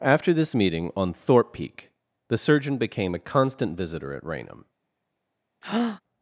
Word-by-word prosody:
After 150 +6 +5
this 160 -3 0
meeting 85 -7 +1
on 95 -2 0
Thorpe 120 - +4
Peak, - - -12 0.4
the 115 - +1
surgeon 140 0 +2
became 100 -5 -2
a 85 - -5
constant 135 - 0
visitor 80 -6 -7
at - - -12
Raynham. - - -10
115 Hz, 135 wpm, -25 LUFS, 85-140 Hz, 0.4 s, After